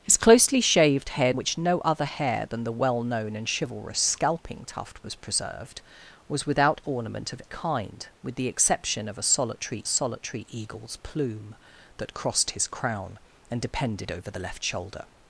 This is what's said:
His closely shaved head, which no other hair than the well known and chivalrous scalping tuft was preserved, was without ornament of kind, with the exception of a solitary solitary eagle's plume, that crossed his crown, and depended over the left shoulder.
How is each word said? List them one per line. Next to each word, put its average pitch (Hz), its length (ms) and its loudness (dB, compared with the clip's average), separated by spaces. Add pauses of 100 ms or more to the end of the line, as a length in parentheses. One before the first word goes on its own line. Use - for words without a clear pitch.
His - 140 6
closely 240 440 10
shaved 151 480 6
head, 127 280 2
which - 220 -4
no 175 220 2
other 156 260 2
hair 113 400 -2
than 117 180 -6
the 117 80 -2
well 120 320 2
known 110 320 -2
and 110 120 -4
chivalrous 107 520 -4
scalping - 640 0
tuft - 380 -12
was 110 100 -10
preserved, - 680 -6 (440)
was 147 200 -4
without 143 400 4
ornament 113 480 -4
of 127 120 -14
kind, - 600 -4 (160)
with 123 140 -8
the 127 140 -2
exception - 580 0
of 101 100 -8
a 98 60 -8
solitary 113 640 -2
solitary 113 600 -4
eagle's 110 500 -12
plume, 107 560 -6 (440)
that - 160 -10
crossed - 380 -2
his - 140 -4
crown, 101 520 -6 (320)
and 120 100 -2
depended 113 500 -4
over 90 200 -8
the 95 100 -8
left 90 240 -8
shoulder. - 400 -6 (260)